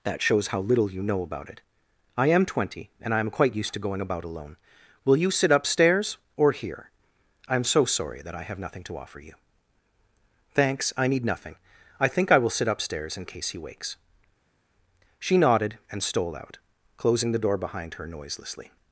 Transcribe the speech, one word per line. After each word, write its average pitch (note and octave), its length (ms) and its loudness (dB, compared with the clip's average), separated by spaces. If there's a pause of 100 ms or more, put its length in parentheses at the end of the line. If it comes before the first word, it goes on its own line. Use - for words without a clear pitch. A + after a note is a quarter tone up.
"That F2 180 -4
shows G#2 260 2
how G2 140 -2
little G#2+ 300 2
you F#2 120 -6
know G2+ 180 -2
about D#2 280 -8
it. - 120 -20 (560)
I B2+ 100 2
am F3 180 4
twenty, G2 540 -6
and A2+ 140 -4
I A2 60 2
am G#2+ 100 -2
quite C3 260 2
used G#2+ 180 -4
to G#2+ 60 -8
going G2 220 -4
about F#2 220 -6
alone. D#2+ 340 -12 (480)
Will C3+ 100 6
you F3 160 0
sit F#3 200 2
upstairs E3+ 680 4 (180)
or D3 160 4
here? - 400 -10 (560)
I C3 80 0
am B2 80 0
so C3+ 220 4
sorry C#2 360 -4
that E2 140 -10
I E2 80 -10
have F#2+ 160 -10
nothing F#2 240 -10
to E2+ 140 -10
offer C#2 220 -14
you." D2+ 140 -18 (1200)
"Thanks, C3+ 440 2
I C3 100 2
need C3 180 0
nothing. E2+ 300 -4 (440)
I C3+ 80 4
think F#3 240 2
I D3+ 80 8
will A#2 100 2
sit - 180 0
upstairs D#2+ 480 -4
in F#2 100 -12
case - 240 -10
he - 80 -10
wakes." D2 380 -12 (1200)
She - 180 2
nodded A2+ 420 4 (120)
and G2+ 120 -6
stole E2+ 320 -2
out, - 240 -14 (380)
closing A#2 340 2
the A2+ 120 0
door G2+ 140 2
behind F2 380 -8
her D#2 120 -10
noiselessly. - 680 -12 (180)